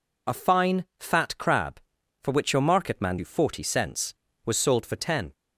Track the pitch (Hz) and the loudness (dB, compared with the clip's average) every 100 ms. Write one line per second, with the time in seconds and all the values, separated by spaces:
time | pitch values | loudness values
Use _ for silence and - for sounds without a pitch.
0 | _ _ - - - 180 185 185 - _ | _ _ -8 -2 2 4 4 0 -4 _
1 | - 170 147 - - 135 73 - _ _ | 0 0 0 -4 0 0 0 -10 _ _
2 | _ _ - 135 - 139 147 185 - - | _ _ -2 0 0 0 2 2 0 -4
3 | 92 90 87 - 143 - - 131 87 - | -2 -2 -4 0 0 0 -4 -2 -2 -6
4 | - - _ _ - 113 - 120 - 110 | -8 -10 _ _ -4 0 2 2 0 -8
5 | - 151 78 _ _ | -4 -4 -4 _ _